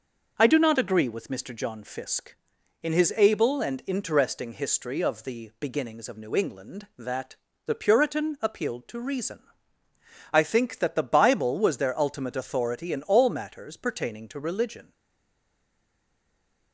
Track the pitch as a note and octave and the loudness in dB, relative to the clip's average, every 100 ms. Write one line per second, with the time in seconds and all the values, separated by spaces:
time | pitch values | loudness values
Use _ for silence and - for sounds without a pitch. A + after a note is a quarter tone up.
0 | _ _ _ - A3+ D#4 D#4+ C4+ F#3 F#3 | _ _ _ 4 6 6 6 2 2 2
1 | C3 A2+ - C3 - A#2 A#2+ A2 G#2 - | 2 -2 -8 -8 -8 -6 -6 -6 -12 -12
2 | G#2 - - _ _ _ _ _ E3 E3 | -6 -8 -8 _ _ _ _ _ -2 2
3 | E3+ G3+ G#3 G#3 A#3 C#4+ E3 C3+ - F#3+ | 2 6 4 6 2 2 -2 -4 -4 -4
4 | G3 D3+ B2+ - A#2+ G#2+ C#3 - C3 D3 | 2 2 2 -2 -10 -6 -4 -4 -4 -2
5 | E3 A2 - A#2+ A2 _ C#3+ C#3 A#2+ A2 | -2 -4 -10 -10 -12 _ -4 -4 -6 -10
6 | A2+ G#2+ G#2+ D3+ E3+ F#2+ G2+ F#3+ G3 - | -12 -12 -4 -2 -2 -8 -14 -14 -16 -10
7 | A#2 B2+ C3 - _ _ - D3 - A3+ | -4 -4 -6 -18 _ _ -6 -2 4 4
8 | D4 D4+ D#4 D4 - - C#3+ B2 - A#3 | 4 0 -4 -4 -6 -4 -6 -6 -10 -10
9 | B3 C4+ - - _ _ _ _ _ _ | -6 -6 -6 -10 _ _ _ _ _ _
10 | _ - - D#3 D#3 A3+ B3 - E3 - | _ -20 2 2 4 2 0 -2 -2 0
11 | C3 D3+ G#3 A#3 B2+ D3+ G#3 C3 C3 B2+ | 2 6 6 4 0 2 0 2 -2 0
12 | D3 C#3+ C3 C3 - B2+ A#2+ A#2+ F3 C#3 | -2 -2 -4 -6 -4 -2 -2 -4 -4 -6
13 | - G#3 B3+ C#3+ G2+ - A2 - B3 - | 4 4 4 -2 -10 -14 -16 -8 -8 -4
14 | C3+ G#2+ A2+ D3 D3+ G3 A#3 G2+ F#2+ _ | -6 -6 -12 -8 -6 -4 -6 -6 -20 _
15 | _ _ _ _ _ _ _ _ _ _ | _ _ _ _ _ _ _ _ _ _
16 | _ _ _ _ _ _ _ | _ _ _ _ _ _ _